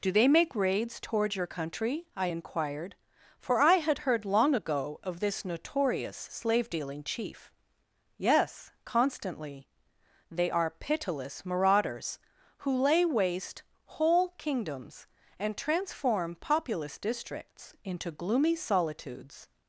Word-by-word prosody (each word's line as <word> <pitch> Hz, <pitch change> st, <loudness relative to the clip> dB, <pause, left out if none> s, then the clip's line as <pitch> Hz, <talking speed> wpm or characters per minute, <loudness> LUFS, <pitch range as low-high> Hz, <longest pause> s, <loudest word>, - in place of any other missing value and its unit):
"Do 190 Hz, -, +1 dB
they 215 Hz, +6 st, +7 dB
make 320 Hz, 0 st, +6 dB
raids 205 Hz, +4 st, 0 dB
towards 210 Hz, -2 st, 0 dB
your 180 Hz, -2 st, -1 dB
country?" 225 Hz, -, -4 dB
I 190 Hz, -1 st, 0 dB
inquired, 165 Hz, 0 st, -4 dB, 0.5 s
for 250 Hz, -2 st, +1 dB
I 335 Hz, +4 st, +7 dB
had 300 Hz, -1 st, 0 dB
heard 235 Hz, -4 st, +3 dB
long 220 Hz, +8 st, +4 dB
ago 150 Hz, -, -2 dB
of 175 Hz, -2 st, -5 dB
this 205 Hz, -2 st, -1 dB
notorious 220 Hz, +11 st, -1 dB
slave 230 Hz, 0 st, -1 dB
dealing 145 Hz, -2 st, -5 dB
chief. 230 Hz, -, -6 dB, 0.6 s
"Yes, -, -, +2 dB
constantly. 175 Hz, -, -2 dB, 0.6 s
They 175 Hz, +1 st, 0 dB
are 165 Hz, -1 st, +2 dB
pitiless 165 Hz, -, -4 dB
marauders 190 Hz, +3 st, +2 dB, 0.4 s
who 270 Hz, -2 st, -1 dB
lay 300 Hz, +7 st, +5 dB
waste 190 Hz, -, -1 dB, 0.2 s
whole 345 Hz, +3 st, +3 dB
kingdoms 240 Hz, -, -5 dB, 0.3 s
and 210 Hz, +1 st, -2 dB
transform 270 Hz, -, -1 dB
populous 220 Hz, -, -2 dB
districts 240 Hz, +3 st, -7 dB
into 180 Hz, -2 st, -5 dB
gloomy 250 Hz, -, +1 dB
solitudes. 155 Hz, -, -3 dB
205 Hz, 120 wpm, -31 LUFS, 170-275 Hz, 0.6 s, they